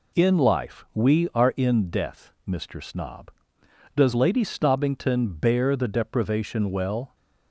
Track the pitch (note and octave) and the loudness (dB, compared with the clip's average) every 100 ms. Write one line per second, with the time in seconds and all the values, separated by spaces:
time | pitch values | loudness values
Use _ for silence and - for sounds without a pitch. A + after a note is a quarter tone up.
0 | _ - F#3 F#3 B2 E2 B1 - - A2 | _ 0 2 4 4 2 -2 -14 -10 0
1 | B2 D#3 E3+ A#2 B2 - B2+ A#2+ F#2 G2 | 2 2 2 2 2 2 0 2 0 -4
2 | D2+ - - _ - E2+ - D#2+ - F2+ | -4 -10 -20 _ -6 -6 -6 -14 -10 -10
3 | C#2+ - - _ _ _ _ _ - - | -8 -12 -20 _ _ _ _ _ -8 2
4 | C3+ A#2+ C#3+ A3 G#3+ - D3 C3+ C#3+ C#3 | 2 4 2 0 -4 -2 0 0 -2 -2
5 | - B2 A#2 D#2+ A#2+ A#2+ C3 C3+ B2 A2 | -2 -2 -2 0 0 2 0 -2 -2 -4
6 | A2 B2+ G2+ G#2+ G#2+ A2 G#2 F#2+ F#2 G#2+ | -2 -4 -2 -2 -4 -4 -2 -2 -4 -6
7 | C3+ _ _ _ _ | -8 _ _ _ _